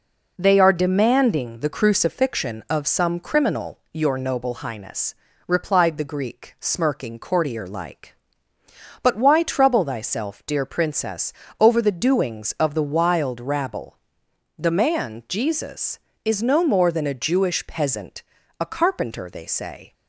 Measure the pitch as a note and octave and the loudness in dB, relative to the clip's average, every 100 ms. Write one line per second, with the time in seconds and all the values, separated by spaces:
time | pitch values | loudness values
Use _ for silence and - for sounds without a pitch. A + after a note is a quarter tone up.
0 | _ _ _ - F#3+ G3 F#3+ F3 F3+ F#3+ | _ _ _ 0 4 8 6 6 2 4
1 | A3 C4 C4 D#3+ A#2+ A#2 D3 - G#3+ G3+ | 4 4 2 0 -4 -4 -6 2 2 4
2 | E3 - C4 - C3 A2+ - D#3 C#3+ - | 0 0 -2 0 -6 -8 -4 -4 -2 -2
3 | F3 E3+ - D4+ C4 B2+ F2 - _ D#3 | 0 -2 -2 0 2 0 -6 -10 _ -2
4 | D3+ C3 C3 B2+ B2 A#2+ C3 A2 F#2+ - | 0 0 -2 -2 -4 -6 -8 -8 -10 -8
5 | - - _ _ - F3+ - F#3 E3+ D3+ | -8 -10 _ _ -2 -2 2 4 4 0
6 | C#3+ D3 C3 - - _ - - D#3+ C#3 | -6 -4 -6 -8 -20 _ -6 0 -2 -2
7 | A#2 A#2 - F3+ D#3 A2+ F#2+ G2 D#2 - | -10 -10 -2 -2 0 -4 -6 -8 -10 -12
8 | - _ _ _ _ _ _ - - - | -20 _ _ _ _ _ _ -20 -20 0
9 | B3+ G#3+ C4+ D#4 E4+ - C4+ A#3 C#3+ A#2+ | 0 4 4 4 2 2 4 4 2 -4
10 | - A#2+ G#2 - - D3 C3+ - D#3 - | -4 -4 -6 -8 -4 -2 -2 -2 -2 -2
11 | A2 F2 - - - - A3 A#3 G#3 F3 | -6 -6 -8 -10 -20 4 4 6 0 0
12 | A#3+ C4 C3 A2 G#2+ - D#3 D3+ D3 D#3 | 2 2 0 -4 -10 -2 0 0 0 0
13 | E3+ F3 C#3 A#2+ B2 C#3+ C3+ G2+ C#2 _ | 2 2 0 -4 -4 -4 -2 -6 -10 _
14 | _ _ _ _ _ - E3 E3+ C4+ E4+ | _ _ _ _ _ -4 0 2 2 0
15 | B2+ A2 - G3 C#4 D#4 D#2 - - - | -4 -8 -6 -2 -2 -2 -8 -10 -10 -10
16 | _ _ G#3+ G3+ A#3 D4 F4 G3 F3 D#3+ | _ _ -4 -2 2 2 2 4 2 2
17 | D3 C3 - F3+ F#3 - - - C#3+ A#2+ | -2 -4 -2 0 0 -2 -8 -2 -2 -2
18 | F2 - _ _ _ _ E3+ - F4+ - | -10 -16 _ _ _ _ -10 0 -2 0
19 | B2 A2 F2+ F2 E2 - F#2 D2 D#2+ _ | -6 -6 -10 -10 -8 -8 -8 -12 -20 _